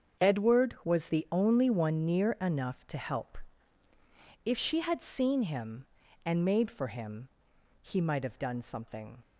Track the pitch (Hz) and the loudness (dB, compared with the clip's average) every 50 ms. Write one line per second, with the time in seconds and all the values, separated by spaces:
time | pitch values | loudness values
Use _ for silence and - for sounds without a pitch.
0 | _ _ _ _ 180 196 196 202 202 233 240 240 262 254 - - - 170 175 165 | _ _ _ _ 4 4 4 4 4 4 6 4 4 2 -2 -6 0 0 0 0
1 | 165 - 165 156 - - 175 180 196 220 233 240 262 254 226 180 160 156 160 156 | 2 0 -2 -2 0 0 0 2 4 4 4 4 4 4 2 2 2 2 2 0
2 | 160 165 170 180 196 220 - - 185 180 160 139 131 127 127 - - - - 135 | 0 0 2 2 2 0 0 -2 -2 -2 0 0 -2 -4 -6 -10 -14 -10 -10 -10
3 | - - 147 117 - _ - - - - _ _ _ _ _ _ _ _ _ _ | -6 -4 -4 -6 -6 _ -10 -12 -12 -12 _ _ _ _ _ _ _ _ _ _
4 | _ _ _ - - - - _ _ 220 247 - - - - 320 - 320 339 - | _ _ _ -20 -20 -20 -20 _ _ -2 -2 -2 -2 -2 -2 -2 0 0 -2 -2
5 | - - - - 254 262 277 269 226 160 151 123 113 110 110 123 139 _ _ _ | -4 -10 -4 0 0 2 2 0 0 0 -2 -4 -6 -8 -10 -12 -14 _ _ _
6 | _ _ - _ _ 170 170 170 175 190 196 220 240 226 - - 139 113 101 120 | _ _ -20 _ _ -2 0 2 2 2 2 2 2 0 -2 -6 -6 -6 -4 -8
7 | 110 107 107 110 131 - _ _ _ _ _ _ _ _ _ _ _ - - 190 | -10 -8 -10 -12 -14 -16 _ _ _ _ _ _ _ _ _ _ _ -4 -2 -2
8 | 170 165 151 139 127 123 - - 139 127 120 120 120 - - 113 113 - - 110 | 0 0 -2 -2 -4 -6 -6 -6 -6 -6 -4 -6 -8 -8 -10 -10 -10 -10 -12 -12
9 | 107 110 117 123 117 _ _ | -12 -12 -16 -20 -20 _ _